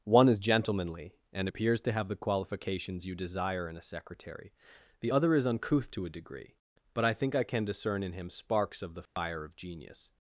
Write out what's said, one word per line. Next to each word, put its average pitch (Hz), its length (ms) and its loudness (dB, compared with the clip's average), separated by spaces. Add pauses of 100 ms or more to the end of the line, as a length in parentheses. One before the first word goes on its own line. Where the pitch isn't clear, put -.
One 120 240 10
is 113 120 6
gentlemanly 98 720 0 (180)
and 95 160 -2
appears 113 380 2
to 120 100 0
have 107 160 -2
the 101 60 -2
qualifications 95 920 -4
you 92 100 -6
desire 90 540 -4
in 82 80 -10
a 82 60 -14
secretary; - 680 -14 (480)
the 117 100 -2
other 151 260 4
is 135 120 4
uncouth 123 460 0
to 95 120 -6
a 85 60 -8
degree, 78 460 -14 (360)
but 113 100 -2
I 113 120 2
think 135 200 -2
I 131 100 2
can 113 200 -2
discern 101 380 -2
in 92 100 -4
him 87 160 -8
sparks - 540 -2
of 87 120 -10
the 87 80 -12
fire 85 400 -6
of 78 140 -14
genius." 82 540 -12 (200)